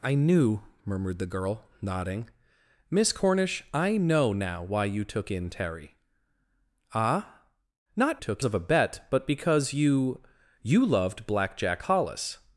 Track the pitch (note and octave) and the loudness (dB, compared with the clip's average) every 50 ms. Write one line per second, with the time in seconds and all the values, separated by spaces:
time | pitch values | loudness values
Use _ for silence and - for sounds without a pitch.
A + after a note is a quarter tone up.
0 | - C3 C#3 C#3+ D3 D#3+ F3+ F3 C3+ A2 G#2+ G#2 - - _ _ _ G#2 G2 F#2+ | 0 0 0 2 4 6 6 6 6 4 2 0 -6 -16 _ _ _ -6 -4 -2
1 | F#2+ F#2 F2+ F2 F#2+ F2+ F#2+ F#2+ F#2 F#2+ G#2+ A2 - _ _ _ - G2 F#2 F#2 | -2 -4 -4 -4 -6 -6 -4 -4 -2 -4 -4 -6 -10 _ _ _ -6 -6 -4 -4
2 | F2+ F#2 F#2 G#2+ A#2 - _ _ _ _ _ _ _ _ _ _ _ _ D#3+ G3 | -4 -4 -6 -6 -8 -12 _ _ _ _ _ _ _ _ _ _ _ _ 0 2
3 | A3 - - - - F#3+ F#3 F#3+ F#3+ F3+ - - - - - D3 E3+ G3+ A3 G#3+ | 2 2 0 2 2 2 4 2 0 -2 -4 -8 -10 -6 -4 -2 0 0 0 2
4 | F3+ E3 D#3+ D#3 C#3 A2+ G2+ G2+ G2 F2+ F2 F2 F2 F#2 G#2 G#2+ G2+ G2+ G2 G#2 | 2 4 4 4 4 2 0 -2 -2 -4 -6 -8 -6 -4 -2 0 0 0 -2 -4
5 | G#2 - - A2 F#2+ - G2+ F2+ F2+ F2 - - F#2+ E2+ E2 E2 D2 - _ _ | -6 -4 -4 -6 -4 -4 -4 -4 -4 -6 -6 -6 -6 -6 -6 -10 -14 -18 _ _
6 | _ _ _ _ _ _ _ _ _ _ _ _ _ _ _ _ _ _ - A2+ | _ _ _ _ _ _ _ _ _ _ _ _ _ _ _ _ _ _ -4 0
7 | A2 A2+ C#3+ G3 G#3 - - - _ _ _ _ _ _ _ _ _ _ _ G#3 | 0 2 0 0 -4 -8 -20 -20 _ _ _ _ _ _ _ _ _ _ _ 0
8 | B3+ D4+ - - - - G#2 - C3+ A#2+ G#2+ F#2+ E2+ - D#3+ D#3+ A#2 - - - | 0 0 0 -4 -4 -6 -4 -2 -2 0 0 -2 0 2 2 2 2 0 -2 -14
9 | - _ C3 C3 - - D3 C#3+ - F3 D#3 D3+ C#3 - C#3 C#3+ D3 D3 C#3 C3+ | -6 _ -2 -2 0 0 -4 -2 0 2 2 2 2 0 -2 2 2 4 4 2
10 | C3 B2+ B2 - - _ _ _ _ _ _ _ - G#2+ D3 A#3 C4+ G#3+ C3 G2 | 0 -2 -4 -8 -14 _ _ _ _ _ _ _ 0 4 4 4 6 4 2 2
11 | F#2 F#2+ A2 - - - G#2 G2+ F#2+ F#2+ - - G#2+ F2+ F2 - - - F#3+ F#3+ | 2 0 -4 -6 -4 -2 0 0 0 -2 -2 -4 -2 -2 -2 -2 -2 0 0 0
12 | C#3 D#2+ G#1+ - - - - - _ _ _ | 0 -2 -6 -8 -10 -10 -12 -14 _ _ _